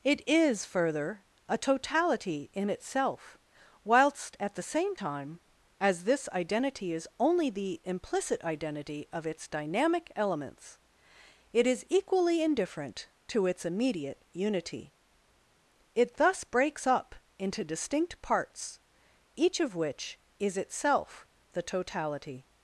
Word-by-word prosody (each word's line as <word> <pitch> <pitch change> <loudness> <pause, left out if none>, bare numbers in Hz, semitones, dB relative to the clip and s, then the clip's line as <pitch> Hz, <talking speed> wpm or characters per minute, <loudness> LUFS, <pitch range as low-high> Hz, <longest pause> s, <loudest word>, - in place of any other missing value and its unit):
It 280 +2 +3
is, 295 - +5
further, 170 +2 -1 0.2
a 225 - 0
totality 270 - +1
in 195 0 -1
itself, 270 +5 -2 0.5
whilst 260 +6 +5
at 200 0 -4
the 180 - -5
same 350 - -1
time 145 - -7 0.4
(as 190 -3 +3
this 270 +5 +2
identity 200 +2 -1
is 160 0 -5
only 310 +5 +4
the 195 -6 -5
implicit 185 - -2
identity 150 -2 -5
of 165 -1 -7
its 160 0 -6
dynamic 275 - 0
elements) 175 - -3 0.8
it 240 +2 +6
is 255 -1 +2
equally 360 -2 +4
indifferent 190 - -1 0.2
to 210 -6 +2
its 180 0 -1
immediate 170 - -2
unity. 185 -1 -3 1.0
It 240 +2 +3
thus 360 +5 +5
breaks 270 +4 +1
up 255 -1 +3 0.2
into 195 +2 -3
distinct 245 - -2
parts, - - -2 0.6
each 355 +1 +3
of 275 - 0
which 160 -3 -4 0.2
is 200 -1 0
itself 280 +8 0 0.3
the 175 - -3
totality. 155 -7 -5
200 Hz, 120 wpm, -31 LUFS, 165-280 Hz, 1.0 s, it